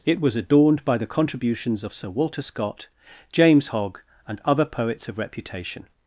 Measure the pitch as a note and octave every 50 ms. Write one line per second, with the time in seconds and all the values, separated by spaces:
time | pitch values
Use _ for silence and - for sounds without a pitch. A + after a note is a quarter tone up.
0 | _ D#3 E3 - D3+ C3+ G#2 A#2 - _ C#3+ C#3+ D3 D3+ D#3 C#3+ _ C#3+ B2 A2+
1 | A2 - - D#3 D#3 D3 - B2 B2+ A#2 A#2 - - B2 A2 G2+ G#2+ G2+ - -
2 | - G2+ F#2 A#2+ D#3+ D#3+ - - C3 - _ - A2 G2+ - - - _ _ _
3 | _ - - - _ _ - - E3 E3 D#3 D3 C#3 - - A2 G#2 G2 - -
4 | _ _ _ _ _ - G#2 - - D3 C#3+ C#3 D3+ C#3+ - - A#2 A2+ A2+ -
5 | - - G2 G#2+ G#2 - - A2+ - - - F#2 F2+ - - - - _ _ _
6 | _